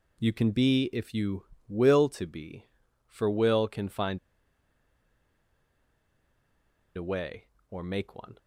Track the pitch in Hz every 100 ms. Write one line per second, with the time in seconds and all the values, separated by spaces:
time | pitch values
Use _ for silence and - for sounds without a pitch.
0 | _ _ 113 107 113 107 131 131 131 120
1 | - 110 101 95 _ - - 101 131 143
2 | 143 - 87 78 78 - _ _ _ _
3 | _ - 107 104 113 110 110 - 101 -
4 | 98 95 _ _ _ _ _ _ _ _
5 | _ _ _ _ _ _ _ _ _ _
6 | _ _ _ _ _ _ _ _ _ 90
7 | 87 95 80 - _ _ _ 92 87 98
8 | - - - 92